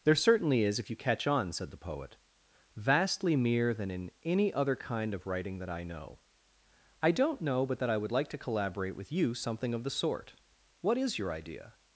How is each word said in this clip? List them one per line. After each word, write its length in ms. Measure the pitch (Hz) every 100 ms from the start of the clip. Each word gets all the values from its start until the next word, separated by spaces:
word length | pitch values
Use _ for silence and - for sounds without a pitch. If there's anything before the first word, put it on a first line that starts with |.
"There 120 | -
certainly 480 | 156 - 226 165 127
is 160 | 104 104
if 100 | 104
you 60 |
catch 320 | 113 131 113 143
on," 240 | 143 92
said 180 | 85 85
the 80 | -
Poet. 400 | 85 73 65 - _ _ _ _ _
"Vastly 600 | - 107 147 190 - 185
mere 380 | 147 120 120 120
than 180 | 110 98
in 200 | 92 90 _
any 280 | 165 185 208
other 220 | 131 139
kind 380 | 131 - 113 110
of 140 | 98 95
writing 320 | 92 92 95
that 100 | 90
I 140 | 85
know. 360 | 87 82 71 - _ _ _ _ _ _ _ _
I 100 | 160
don't 300 | 170 294 -
know 240 | 156 127
but 140 | 131 127
that 100 | 120
I 80 | 110
would 140 | 104
like 160 | 123 156
to 80 | -
collaborate 580 | - 110 98 92 95
with 160 | - 95
you 220 | 170 139
something 400 | 120 120 110 123
of 100 | 117
the 60 | 127
sort. 460 | - 165 110 - - _ _ _ _
What 160 | 185 240
is 220 | 262 -
your 120 | 95
idea?" 420 | 80 80 62 50 - _